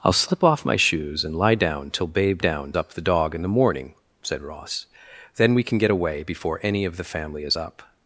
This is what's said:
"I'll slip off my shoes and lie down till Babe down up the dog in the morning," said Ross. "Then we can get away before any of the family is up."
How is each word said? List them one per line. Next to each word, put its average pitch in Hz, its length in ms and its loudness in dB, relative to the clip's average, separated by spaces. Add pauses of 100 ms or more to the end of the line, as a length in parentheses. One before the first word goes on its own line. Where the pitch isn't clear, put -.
"I'll 95 100 6
slip - 300 0
off 156 220 4
my 64 100 2
shoes 76 480 -2
and 78 120 -6
lie 104 200 4
down 76 360 -2
till - 160 -4
Babe 95 340 0
down 73 360 -2
up 82 200 -2
the - 60 -8
dog 82 340 2
in 82 80 -6
the 87 60 -2
morning," 95 460 2 (280)
said 69 200 -6
Ross. 76 440 -12 (500)
"Then 117 180 6
we 123 80 4
can 117 160 0
get 107 120 4
away 85 320 0
before 82 400 -4
any 101 220 0
of 85 120 -4
the 90 80 -8
family 76 400 -8
is 71 120 -2
up." 80 280 -8 (220)